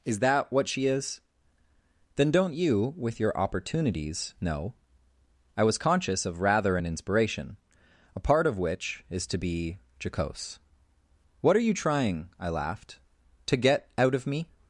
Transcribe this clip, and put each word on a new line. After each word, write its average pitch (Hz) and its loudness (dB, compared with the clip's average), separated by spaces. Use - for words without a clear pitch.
"Is 110 -2
that 135 2
what 139 2
she 135 -2
is?" 135 -2
"Then 147 4
don't 180 4
you, 139 2
with 117 -4
your 104 2
opportunities, 92 -2
know?" 80 -4
I 107 2
was 110 4
conscious 165 0
of 85 -6
rather 101 2
an 85 -2
inspiration, 92 -2
a 104 -10
part 160 2
of 113 0
which 90 -4
is 92 -6
to 92 -4
be 85 -4
jocose. - -8
"What 175 4
are 226 4
you 226 2
trying," 113 0
I 90 -6
laughed, 80 -6
"to 147 0
get 131 2
out 131 2
of 131 -6
me?" 147 -4